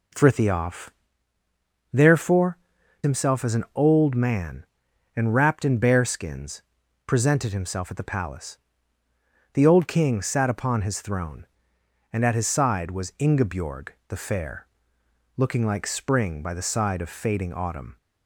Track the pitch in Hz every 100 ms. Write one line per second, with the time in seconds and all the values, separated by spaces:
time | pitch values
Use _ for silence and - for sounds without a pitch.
0 | _ - 147 - 107 87 85 - - _
1 | _ _ _ _ _ _ _ _ _ 123
2 | 151 165 - 180 180 175 _ _ _ _
3 | 143 131 139 131 123 113 - - 151 156
4 | 156 123 123 110 80 65 - _ _ _
5 | _ - 113 117 147 - 143 120 123 127
6 | 123 - 85 67 71 - _ _ _ _
7 | - 131 131 147 113 98 92 95 92 95
8 | - 101 85 67 - - _ _ _ _
9 | _ _ _ _ _ - 147 180 165 165
10 | 147 110 - 143 131 117 131 120 98 98
11 | - 95 82 67 - _ _ _ _ _
12 | _ 113 120 117 110 - 135 98 85 92
13 | 90 - 147 147 107 92 80 67 71 _
14 | _ - - 101 76 - _ _ _ _
15 | _ _ _ - 131 123 110 101 - -
16 | - 131 98 76 82 87 - 117 104 90
17 | 85 - 117 104 90 80 90 73 60 -
18 | _ _